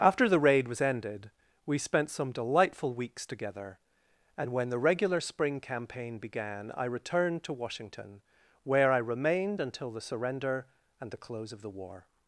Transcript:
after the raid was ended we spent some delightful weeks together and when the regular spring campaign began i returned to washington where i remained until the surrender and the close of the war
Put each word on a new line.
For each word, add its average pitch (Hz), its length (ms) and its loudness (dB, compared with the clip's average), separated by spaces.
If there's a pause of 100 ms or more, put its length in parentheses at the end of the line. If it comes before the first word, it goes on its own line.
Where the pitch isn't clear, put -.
after 214 260 6
the 185 120 6
raid 139 280 6
was 120 140 -4
ended 107 480 -2 (380)
we 143 100 0
spent 151 320 0
some 135 220 -4
delightful 131 640 2
weeks 120 320 -8
together 101 500 -10 (580)
and 127 160 -4
when 123 200 0
the 120 80 0
regular 175 420 2
spring 143 380 -2
campaign 120 580 -8
began 107 580 -8
i 127 100 -4
returned 170 580 -2
to 165 100 -8
washington 107 680 -10 (420)
where 135 280 6
i 131 60 6
remained 160 640 0
until 131 320 -6
the 113 80 -8
surrender 131 680 -4 (340)
and 113 100 -10
the 107 60 -10
close 110 340 -10
of 107 100 -14
the 101 140 -10
war 95 320 -12 (200)